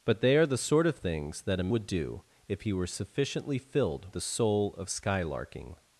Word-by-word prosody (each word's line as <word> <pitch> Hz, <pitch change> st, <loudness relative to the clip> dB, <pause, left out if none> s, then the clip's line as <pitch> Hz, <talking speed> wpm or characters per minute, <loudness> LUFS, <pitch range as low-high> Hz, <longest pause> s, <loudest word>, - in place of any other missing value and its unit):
But 115 Hz, -4 st, +2 dB
they 130 Hz, +3 st, +7 dB
are 165 Hz, +1 st, +7 dB
the 130 Hz, -, 0 dB
sort 150 Hz, +7 st, +4 dB
of 160 Hz, -, +2 dB
things 80 Hz, -, -5 dB
that 95 Hz, -2 st, -1 dB
a 90 Hz, +4 st, 0 dB
would 115 Hz, -4 st, +1 dB
do 95 Hz, -7 st, -4 dB, 0.2 s
if -, -, -4 dB
he 105 Hz, -, -2 dB
were 90 Hz, -1 st, -1 dB
sufficiently 130 Hz, +8 st, -2 dB
filled 135 Hz, -8 st, -2 dB
the 90 Hz, -, -6 dB
soul 105 Hz, 0 st, +2 dB
of 95 Hz, -, -9 dB
skylarking." 95 Hz, -7 st, -3 dB
105 Hz, 200 wpm, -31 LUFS, 95-130 Hz, 0.2 s, they